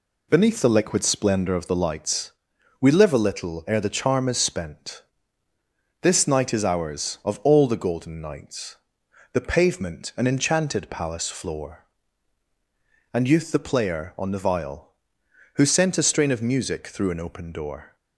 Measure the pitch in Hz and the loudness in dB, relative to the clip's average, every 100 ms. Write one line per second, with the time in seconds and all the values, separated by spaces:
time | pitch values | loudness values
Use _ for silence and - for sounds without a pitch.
0 | _ _ _ 151 220 220 123 107 - 107 | _ _ _ 4 4 4 4 4 2 -2
1 | - - 104 95 92 90 - 90 85 80 | -2 0 0 2 0 -2 -2 -2 0 -4
2 | - - - _ _ _ _ _ 135 165 | -6 -6 -8 _ _ _ _ _ 4 6
3 | 208 131 101 92 90 82 82 110 98 - | 6 4 0 -2 -8 -8 -2 -2 -2 -2
4 | 131 135 131 120 - 90 80 73 - - | -2 0 -2 -2 -4 -4 -10 -12 -18 -18
5 | _ _ _ _ _ _ _ _ _ _ | _ _ _ _ _ _ _ _ _ _
6 | 175 175 - 135 123 113 101 87 78 73 | 0 2 2 2 2 0 0 0 -2 -6
7 | - - 101 104 143 151 135 110 95 82 | -10 -4 -4 0 4 6 6 0 -2 -4
8 | 82 80 80 71 - - - - _ _ | -8 -10 -10 -12 -14 -16 -16 -18 _ _
9 | _ _ _ 127 - - 180 - 90 80 | _ _ _ -4 0 2 2 0 -8 -8
10 | - - 127 131 - 160 151 104 85 - | -12 -2 0 0 0 0 0 -4 -6 -8
11 | 82 85 - - 90 78 73 80 _ _ | -6 -6 -8 -8 -8 -8 -10 -16 _ _
12 | _ _ _ _ _ _ _ _ _ _ | _ _ _ _ _ _ _ _ _ _
13 | _ 120 127 160 160 147 - 131 101 80 | _ -2 4 4 4 -4 0 -2 0 -4
14 | 87 - 95 98 95 90 71 71 _ _ | -8 -6 -4 -2 0 -2 -4 -12 _ _
15 | _ _ _ _ _ - 143 - 185 175 | _ _ _ _ _ 2 2 4 2 2
16 | 151 - 143 120 117 131 92 85 - - | 0 2 0 0 0 -2 -2 -6 -8 -4
17 | 98 82 85 - 85 82 73 69 - _ | -2 -2 -8 -10 -12 -8 -10 -10 -16 _
18 | _ | _